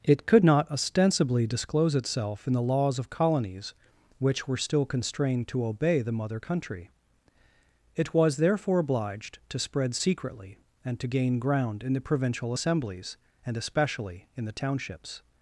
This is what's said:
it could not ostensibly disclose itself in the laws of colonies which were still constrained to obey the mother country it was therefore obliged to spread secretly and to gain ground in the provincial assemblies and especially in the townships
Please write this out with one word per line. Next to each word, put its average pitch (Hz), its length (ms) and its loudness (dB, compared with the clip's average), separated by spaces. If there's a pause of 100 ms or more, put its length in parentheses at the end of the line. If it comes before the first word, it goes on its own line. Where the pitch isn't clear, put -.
it - 220 4
could 226 200 8
not 151 280 6
ostensibly 139 720 2
disclose 151 480 0
itself 110 540 -4
in 127 60 2
the 120 80 0
laws 131 360 2
of 127 120 -8
colonies 117 640 -2 (440)
which 131 300 0
were 131 100 -2
still 143 280 0
constrained 127 640 -2
to 123 180 -2
obey 147 360 0
the 113 100 -4
mother 110 280 -4
country 110 500 -6 (1080)
it 160 160 -2
was 160 240 4
therefore 185 420 2
obliged 110 600 -4 (100)
to 131 100 -6
spread 131 340 -2
secretly 110 640 -2 (280)
and 123 160 -4
to 127 60 -4
gain 127 300 2
ground 120 460 0
in 131 80 -2
the 131 80 2
provincial 127 540 -2
assemblies 123 680 -4 (260)
and 117 140 -4
especially 107 760 -4
in 117 100 -6
the 107 60 -8
townships - 720 -8 (180)